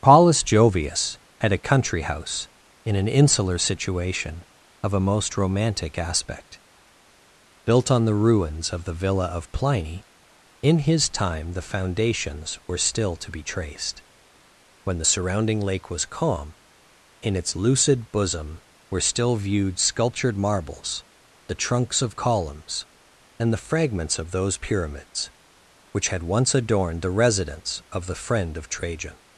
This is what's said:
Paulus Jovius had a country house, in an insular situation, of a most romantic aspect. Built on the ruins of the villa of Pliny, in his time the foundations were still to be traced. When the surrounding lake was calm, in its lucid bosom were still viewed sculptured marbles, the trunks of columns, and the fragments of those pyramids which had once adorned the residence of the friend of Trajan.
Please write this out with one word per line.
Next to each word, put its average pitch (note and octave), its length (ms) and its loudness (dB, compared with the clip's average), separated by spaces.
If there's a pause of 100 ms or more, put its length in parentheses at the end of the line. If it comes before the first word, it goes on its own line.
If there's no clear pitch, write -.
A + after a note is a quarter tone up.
Paulus D#3 400 8
Jovius G2 760 2 (220)
had G#2 120 2
a F2+ 60 0
country B2+ 420 0
house, D2+ 480 -8 (380)
in G#2+ 80 0
an G2 120 2
insular A2 520 4
situation, F2+ 880 -4 (360)
of G2+ 140 0
a F#2+ 120 2
most G#2 300 0
romantic G2 640 -2
aspect. - 600 -6 (1040)
Built B2 260 4
on A#2 140 4
the G#2+ 100 2
ruins G2 580 2
of E2+ 120 -8
the E2+ 100 -6
villa F#2+ 320 0
of E2+ 240 -8
Pliny, F#2+ 560 -2 (560)
in D#3 160 6
his D3+ 280 2
time E2+ 460 -4
the F2+ 80 -4
foundations F#2 960 -2 (100)
were F2+ 120 -4
still G2+ 380 0
to - 120 -12
be D#2 140 -10
traced. - 580 -8 (840)
When F#2 120 -2
the D#2+ 80 -4
surrounding G#2 560 0
lake F#2+ 320 -4
was E2+ 140 -4
calm, D#2+ 500 -4 (680)
in G#2 140 0
its - 220 -4
lucid B2 560 2
bosom E2 480 -4 (280)
were F#2 120 -2
still A#2+ 340 0
viewed G2 440 -2
sculptured A#2+ 580 0
marbles, G2 680 -4 (460)
the - 100 -6
trunks B2 420 0
of B2 160 -4
columns, E2 720 -4 (540)
and A#2 120 2
the A2 120 0
fragments A2+ 560 -2
of E2 120 -8
those F#2+ 280 -2
pyramids - 760 -6 (600)
which - 160 -2
had F2 160 -4
once A2 320 2
adorned G2 480 0
the F#2 80 -2
residence F#2+ 800 0
of F2+ 160 -6
the F2 80 -4
friend F2 420 -2
of D#2 100 -12
Trajan. E2 500 -8 (200)